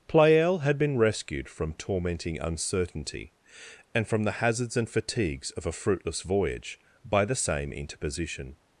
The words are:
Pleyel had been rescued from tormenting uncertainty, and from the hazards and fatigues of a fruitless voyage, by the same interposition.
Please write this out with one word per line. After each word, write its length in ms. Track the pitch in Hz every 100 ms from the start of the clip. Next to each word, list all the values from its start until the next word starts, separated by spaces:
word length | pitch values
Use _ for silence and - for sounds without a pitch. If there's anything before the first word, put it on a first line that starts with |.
| -
Pleyel 540 | 160 156 160 170 185
had 160 | 139 143
been 200 | 147 131
rescued 500 | 110 104 - 71 67
from 260 | - 80
tormenting 680 | - - 95 87 85 87 80
uncertainty, 920 | 82 80 - 95 90 78 71 55 - _ _ - - - _
and 140 | 117 107
from 160 | 110
the 100 | 104
hazards 440 | - 117 117 120 123
and 120 | 113
fatigues 640 | 110 - - 92 69 -
of 140 | -
a 60 | -
fruitless 500 | - - 95 - -
voyage, 580 | 82 98 82 60 - - _ _
by 220 | - 101
the 100 | 104
same 380 | 131 - 76 71
interposition. 840 | 65 73 - 76 78 82 - 67 71 _ _